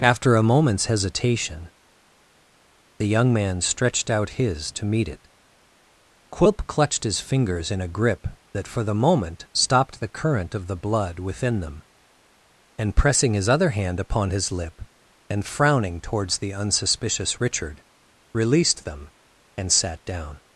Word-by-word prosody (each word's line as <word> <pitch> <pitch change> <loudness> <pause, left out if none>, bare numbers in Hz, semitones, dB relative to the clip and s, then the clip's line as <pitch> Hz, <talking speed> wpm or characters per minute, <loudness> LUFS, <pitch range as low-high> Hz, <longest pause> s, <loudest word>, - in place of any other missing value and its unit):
After 120 0 +5
a 110 - +5
moment's 115 -2 +4
hesitation, 100 -5 -1 1.3
the 105 - -1
young 115 +4 +3
man 100 -5 0
stretched 125 +8 +1
out 105 +2 -2
his 85 -12 -2
to 115 - -7
meet 110 +1 0
it; - - -15 1.0
Quilp 195 +4 +3
clutched 150 -4 +1
his 100 -5 0
fingers 95 -10 -1
in 100 -3 -3
a 90 - -4
grip 105 +3 -1 0.3
that - - -6
for 120 - -4
the 110 +2 -1
moment 100 - +1
stopped - - +3
the - - -6
current 115 - -2
of 95 -4 -7
the 100 +1 -6
blood 100 -2 -3
within 100 +4 -3
them, 80 -2 -12 0.9
and 105 -2 -3
pressing 140 -4 +4
his 100 +1 -1
other 155 +8 +4
hand 95 -3 -3
upon 100 -1 -2
his 95 -2 0
lip 85 -3 -8 0.5
and 100 -1 -3
frowning 120 - +2
towards 95 0 -2
the 100 -1 -6
unsuspicious 100 0 0
Richard, 90 - -3 0.5
released 120 +9 +3
them 70 -2 -13 0.4
and 95 -3 -3
sat - - +3
down. 80 -5 -10
105 Hz, 150 wpm, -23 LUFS, 90-120 Hz, 1.3 s, After